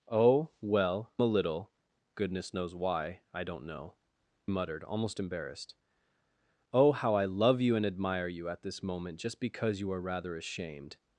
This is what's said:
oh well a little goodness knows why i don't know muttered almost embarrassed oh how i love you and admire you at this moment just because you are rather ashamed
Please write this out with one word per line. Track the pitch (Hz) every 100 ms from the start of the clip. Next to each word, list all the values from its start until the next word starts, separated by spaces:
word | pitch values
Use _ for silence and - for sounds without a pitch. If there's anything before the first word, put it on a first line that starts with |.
| -
oh | 113 117 139 160 _
well | 104 104 92 95 113 -
a | 120
little | 104 85 80 101 _ _ _ _
goodness | - 98 92 -
knows | 92 87
why | 87 92 85 78 95 _
i | 87
don't | 90 87
know | 73 76 80 _ _ _ _ _ -
muttered | 95 87 78
almost | - 107 110 -
embarrassed | 92 90 69 69 - - _ _ _ _ _ _ _ _ _
oh | 127 147
how | 131 123
i | 104
love | 98 95 113 127
you | 123
and | 113
admire | 104 92 95 92 90
you | 85 85
at | 87
this | 98 -
moment | 95 90 87 82
just | 117 -
because | 123 - 113 98
you | 98
are | 92
rather | 90 92 87 82
ashamed | - - 85 73 71 - _